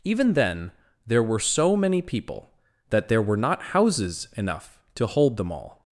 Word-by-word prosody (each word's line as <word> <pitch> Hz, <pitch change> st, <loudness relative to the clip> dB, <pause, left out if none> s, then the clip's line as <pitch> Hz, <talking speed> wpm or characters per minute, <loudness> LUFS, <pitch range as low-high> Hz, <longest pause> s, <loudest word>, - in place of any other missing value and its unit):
Even 225 Hz, +4 st, +2 dB
then 85 Hz, -, 0 dB, 0.4 s
there 115 Hz, +1 st, +3 dB
were 110 Hz, -1 st, -1 dB
so 155 Hz, -, +3 dB
many 190 Hz, -3 st, +1 dB
people 120 Hz, -, -8 dB, 0.4 s
that 110 Hz, -1 st, 0 dB
there 110 Hz, -1 st, +4 dB
were 105 Hz, 0 st, 0 dB
not 120 Hz, +4 st, 0 dB
houses 165 Hz, -, +1 dB
enough 95 Hz, -3 st, -7 dB
to -, -, -1 dB
hold 145 Hz, -6 st, +2 dB
them 90 Hz, -4 st, -5 dB
all. -, -, -13 dB
115 Hz, 170 wpm, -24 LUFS, -, 0.4 s, there